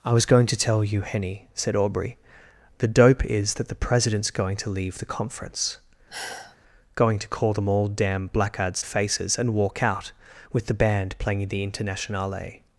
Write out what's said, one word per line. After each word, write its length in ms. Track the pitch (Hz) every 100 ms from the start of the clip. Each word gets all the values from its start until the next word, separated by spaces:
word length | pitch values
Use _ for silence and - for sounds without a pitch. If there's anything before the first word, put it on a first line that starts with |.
"I 100 | 120
was 120 | 117
going 220 | - 123 120
to 100 | 107
tell 260 | - 110
you, 180 | 104 104
Henny," 460 | - 110 92 98 -
said 220 | - -
Aubrey, 420 | 104 101 92 104 - _ - - - _ _
"the 80 | 117
dope 360 | 113 123 131
is 300 | - 107 101
that 120 | - 117
the 80 |
President's 560 | - - 120 117 107 104
going 260 | - 95 98
to 140 | -
leave 260 | 95 92 -
the 80 |
conference, 720 | - - 113 - - - - - _ _ _ - - - - _ _ _ _ -
going 240 | 117 104
to 80 | -
call 260 | - 110
them 140 | 107 101
all 200 | 101 104
damn 380 | 101 101 95 95
blackguards 560 | 110 98 - 92 90
faces 560 | - 104 104 - 92 -
and 140 | 120
walk 280 | 107 98 -
out, 300 | 117 95 - - - - -
with 160 | 127 -
the 60 |
band 440 | 107 110 104 95 -
playing 300 | - 101 98
the 160 | 98
'Internationale.'" 960 | 98 - 104 95 - 101 98 95 - - _